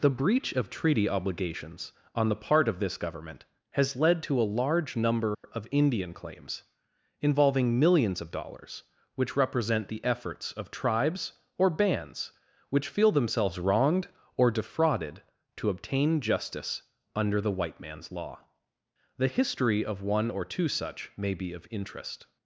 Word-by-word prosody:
The 145 - +7
breach 175 - +1
of 125 -5 -1
treaty 145 -11 +2
obligations 95 -3 -4 0.2
on 110 -1 +2
the 105 - +2
part 150 +8 +4
of 100 -6 0
this 95 -3 -2
Government 80 -4 -8 0.3
has 140 -1 +1
led 160 +4 +4
to 135 -5 +1
a 105 -2 +1
large 130 +4 0
number 115 -2 0
of 115 -1 -6
Indian 135 -11 +2
claims, - - -9 0.6
involving 140 -4 +4
millions 145 - +5
of 85 -1 -9
dollars, - - -9 0.3
which 130 - -2
represent 115 -6 +1
the 110 0 -7
efforts 125 0 -2
of - - -9
tribes 150 +12 0 0.2
or 190 +1 +5
bands 160 - 0 0.4
which 140 +1 +2
feel 215 +1 +5
themselves 110 - +1
wronged 140 - +3 0.3
or 125 -1 +6
defrauded 115 - 0 0.4
to 105 - 0
obtain 140 - +1
justice 115 -6 -2 0.3
under 105 -1 +1
the 105 0 0
white 95 -1 -4
man's - - -11
law. - - -9 0.7
The 130 - +3
history 125 - +1
of 100 -2 -5
one 105 +3 +1
or - - -4
two 180 -3 -1
such - - -4
may 100 -1 -2
be 90 -1 -6
of 90 +3 -12
interest. 105 -4 -8
115 Hz, 150 wpm, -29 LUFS, 100-145 Hz, 0.7 s, The